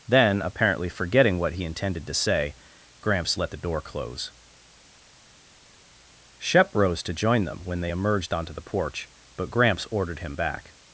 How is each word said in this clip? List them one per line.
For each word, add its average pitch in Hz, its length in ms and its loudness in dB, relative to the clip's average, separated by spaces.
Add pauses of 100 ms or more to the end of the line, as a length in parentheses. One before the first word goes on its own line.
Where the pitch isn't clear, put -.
Then, 107 340 6
apparently 92 480 0
forgetting 95 500 2
what 82 140 0
he 87 100 -6
intended 82 440 -6
to 76 60 -8
say, 76 420 0 (440)
Gramps 95 380 -2
let 87 160 -4
the 78 60 -12
door 82 240 -4
close. 64 520 -10 (2000)
Shep - 380 2
rose 95 280 2
to 87 100 -6
join 107 320 2
them 76 180 -8
when 87 180 -4
they 85 100 -2
emerged 95 440 0
onto 82 200 -4
the - 80 -10
porch, - 480 -6 (260)
but 90 160 -6
Gramps 117 400 2
ordered 87 280 -2
him 73 160 -8
back. 78 380 -4 (200)